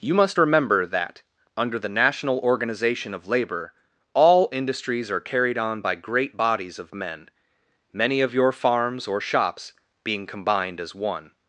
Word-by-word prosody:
You - - 0
must 195 -2 +4
remember 155 - +4
that, 90 - -4 0.3
under 115 0 -1
the 110 - -6
national 130 +5 +2
organization 120 -3 -1
of 90 -1 -11
labor, 120 +2 -2 0.4
all 180 +2 +7
industries 130 -3 -4
are - - 0
carried 125 -1 0
on 110 -1 -3
by 95 -2 -1
great 125 +10 -2
bodies 110 -6 -1
of - - -14
men, - - -9 0.6
many 125 +5 +1
of 130 -2 +1
your 130 0 +4
farms 120 -1 0
or 100 +1 -2
shops - - -1 0.3
being 105 -3 -3
combined 95 -3 -2
as 85 - -9
one. 100 +1 -6
120 Hz, 155 wpm, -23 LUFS, 105-130 Hz, 0.6 s, all